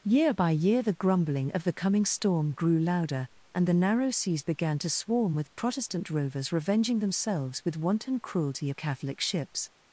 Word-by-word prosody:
Year 275 +8 +4
by 180 -6 +2
year 185 +10 +3
the 215 -4 0
grumbling 165 -7 +1
of 185 - -3
the 175 - +1
coming 195 +4 +1
storm 170 -8 +2
grew 165 +3 +2
louder, 160 -6 -1 0.3
and 180 0 +2
the 175 - +3
narrow 215 +9 +3
seas 185 - +1
began 155 0 -2
to 170 - -3
swarm 215 +1 +1
with 150 -2 -5
Protestant 235 -8 -3
rovers 140 -3 -3
revenging 210 +8 +1
themselves 185 -9 -1
with 170 -3 -3
wanton 215 +10 -1
cruelty 145 - -3
Catholic 140 -2 -6
ships. - - -2
175 Hz, 170 wpm, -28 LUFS, 150-210 Hz, 0.3 s, Year